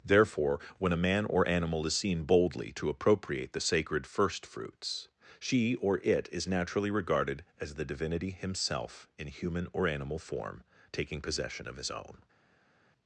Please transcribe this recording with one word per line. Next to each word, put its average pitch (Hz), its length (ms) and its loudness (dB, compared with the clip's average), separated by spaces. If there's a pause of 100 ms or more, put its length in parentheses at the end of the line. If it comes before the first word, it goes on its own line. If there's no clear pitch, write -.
Therefore 98 560 6 (180)
when 90 140 2
a 85 60 2
man 95 280 4
or 90 220 2
animal 82 380 0
is 80 100 0
seen 87 280 0
boldly 76 500 4
to 76 160 -4
appropriate 73 640 2
the 82 60 -4
sacred 78 480 0
first - 380 0
fruits, - 640 -10 (300)
she 120 360 2
or 98 240 2
it 85 320 2
is - 160 -4
naturally 95 440 0
regarded 71 520 0 (160)
as 76 160 -8
the 73 100 -4
divinity 80 460 -2
himself 87 760 -6 (100)
in 76 100 -10
human 87 460 -4
or 90 140 2
animal 71 320 -2
form 50 440 -8 (280)
taking 73 300 -4
possession 73 460 -6
of 62 100 -10
his 64 140 -8
own. - 320 -12 (840)